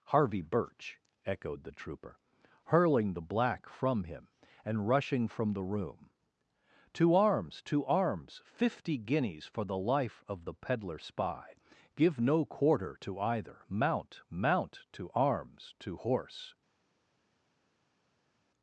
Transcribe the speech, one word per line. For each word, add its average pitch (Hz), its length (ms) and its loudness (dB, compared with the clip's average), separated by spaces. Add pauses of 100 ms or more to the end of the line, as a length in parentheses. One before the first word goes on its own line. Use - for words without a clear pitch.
"Harvey 120 360 2
Birch!" - 580 -4 (280)
echoed 73 360 -6
the 71 80 -12
trooper, - 460 -12 (480)
hurling 147 480 4
the 85 80 -4
black 101 480 -2
from 127 360 0
him, - 240 -14 (360)
and 110 220 -2
rushing 127 400 2
from 107 260 -2
the 98 100 -2
room. 92 460 -6 (840)
"To 170 200 4
arms! 170 500 2
to 147 220 0
arms! 131 580 0
Fifty - 540 -2
guineas 110 480 -2
for - 180 -4
the 95 140 -2
life 117 500 0
of 87 200 -8
the 85 80 -6
peddler 101 460 -4
spy, - 560 -6 (400)
give 151 220 4
no 139 280 4
quarter 110 560 2
to 95 180 -8
either. 107 480 -4
Mount, 123 600 -2
mount! 123 640 -2
to 90 160 -10
arms! 113 680 -2
to 90 180 -8
horse!" - 580 -4 (2000)